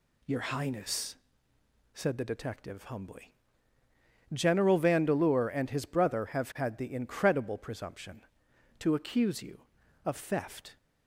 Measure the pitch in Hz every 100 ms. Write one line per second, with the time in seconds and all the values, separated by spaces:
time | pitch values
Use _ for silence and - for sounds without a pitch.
0 | _ _ - 131 - 135 143 113 98 -
1 | - - _ _ _ _ _ _ _ -
2 | 147 123 120 113 127 104 - 98 - 110
3 | 95 - - _ _ _ _ _ _ _
4 | _ _ _ 143 170 180 190 185 170 165
5 | 156 143 165 131 113 143 131 143 - 170
6 | 180 117 107 143 123 - 127 110 127 127
7 | 120 - 196 143 107 104 - 113 95 -
8 | - 87 _ _ _ _ _ _ 165 151
9 | - 240 226 156 - - _ _ _ _
10 | 165 - - 196 - - - - _ _